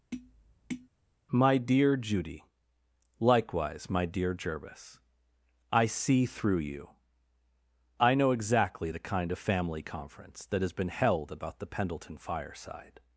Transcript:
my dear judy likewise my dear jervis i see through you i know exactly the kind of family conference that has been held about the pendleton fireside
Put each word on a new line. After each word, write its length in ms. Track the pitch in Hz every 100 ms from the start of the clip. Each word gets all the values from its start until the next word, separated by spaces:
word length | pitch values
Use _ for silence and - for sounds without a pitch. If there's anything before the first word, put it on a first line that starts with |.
| _ 247 - _ _ _ _ - - _ _ _ _
my 260 | 120 135 135
dear 380 | 120 131 143 139
judy 480 | 107 101 80 - _ _ _ _ _ _ _ _
likewise 680 | 117 123 - 87 73 78 -
my 180 | 92 87
dear 280 | 87 90
jervis 640 | 92 90 78 73 - - - _ _ _ _ _ _ _
i 140 | 117 113
see 400 | - - 131 127
through 320 | - 107 90
you 320 | 73 69 73 _ _ _ _ _ _ _ _ _ _ _
i 160 | 120 135
know 160 | 135
exactly 580 | 123 104 117 95 - 82
the 120 | 82
kind 300 | - 95 87
of 80 | 90
family 440 | - 92 87 80
conference 640 | - - 71 - - - -
that 160 | 98
has 100 | 92
been 160 | - 92
held 420 | - 123 85 73
about 300 | 78 80 -
the 60 | -
pendleton 520 | - 95 80 - 80
fireside 840 | - 82 71 - - - - - _